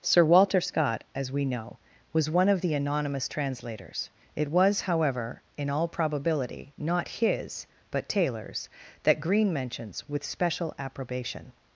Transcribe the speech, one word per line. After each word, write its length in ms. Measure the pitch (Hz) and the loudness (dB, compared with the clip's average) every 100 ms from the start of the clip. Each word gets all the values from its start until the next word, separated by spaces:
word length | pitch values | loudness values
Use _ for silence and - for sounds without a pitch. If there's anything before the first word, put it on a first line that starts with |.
Sir 220 | - 175 | 4 4
Walter 340 | 156 175 202 185 | 8 6 6 2
Scott, 440 | - - 139 113 - | 0 0 0 -2 -6
as 180 | 135 127 | -6 -4
we 140 | 139 | -2
know, 320 | 139 123 110 - _ _ _ | 0 -2 -6 -14 _ _ _
was 160 | 160 147 | 0 2
one 220 | 165 196 | 2 4
of 120 | 190 | 4
the 120 | 170 | 2
anonymous 540 | 147 143 147 147 139 - | 0 0 0 -2 -4 -4
translators; 800 | - 139 127 120 110 87 - - _ _ | -2 -2 -4 -6 -8 -10 -12 -12 _ _
it 140 | - 147 | -4 2
was, 320 | 170 190 202 | 4 4 2
however, 640 | - 165 151 127 113 139 _ - | 0 2 2 0 -4 -8 _ -6
in 120 | 143 | -2
all 180 | 143 165 | 0 -2
probability 880 | - 156 147 151 156 127 - 143 | 0 0 0 0 0 -2 -6 -14
not 320 | - 151 175 - | -6 -2 -2 -2
his, 600 | - 220 131 - - - _ _ | 0 0 0 -4 -10 -14 _ _
but 180 | 139 - | -6 -2
Taylor's, 580 | 208 156 113 - - - - - - | 0 0 -2 -8 -10 -12 -18 -20 -2
that 160 | - 151 | 2 2
Green 340 | 160 208 214 | 2 2 2
mentions 560 | 151 127 - 113 - - | 0 -4 -8 -10 -12 -6
with 140 | 147 | -6
special 500 | - - 175 - 165 - | -6 -2 -2 0 -4 -4
approbation. 760 | 135 - 127 127 120 - 127 - _ | -8 -8 -6 -4 -6 -10 -12 -20 _